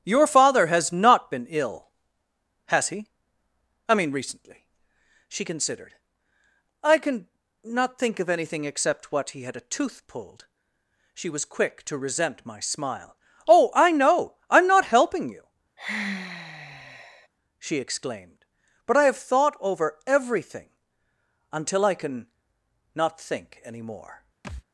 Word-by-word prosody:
"Your 260 +11 +4
father 270 - +6
has 170 0 +1
not 230 +8 +5
been 125 -3 -7
ill, 155 -2 -6 0.8
has - - +2
he? 205 +5 -11 0.8
I 225 - +6
mean 175 -9 0
recently." 140 -3 -10 0.6
She - - -7
considered. - - -6 0.9
"I 310 +1 +6
can 255 -12 -5 0.4
not 250 +2 -3
think 230 -6 -2
of 180 - -5
anything 165 -3 -3
except 145 +1 -3
what 140 -2 -4
he 135 -3 -15
had 125 0 -11
a - - -16
tooth 285 -5 -6
pulled." - - -16 0.7
She 180 - -9
was 150 -3 -4
quick - - -4
to 150 - -7
resent 135 +5 -4
my - - -16
smile. - - -6 0.3
"Oh, 330 +1 +7
I 315 +6 +6
know 310 +1 +2 0.2
I'm 340 +3 +8
not 385 0 +6
helping 295 +11 +2
you," - - -21 2.1
she - - -6
exclaimed, 475 -2 -8 0.4
"but 235 - +2
I 290 - +6
have 265 -1 +3
thought 280 +3 +1
over 160 -5 -3
everything 265 -3 -2 0.8
until 190 +6 -2
I 200 -3 +3
can 130 -8 -10 0.7
not 160 0 -3
think - - -10
any 115 -1 -16
more. 110 -3 -16
200 Hz, 135 wpm, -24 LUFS, -, 2.1 s, I'm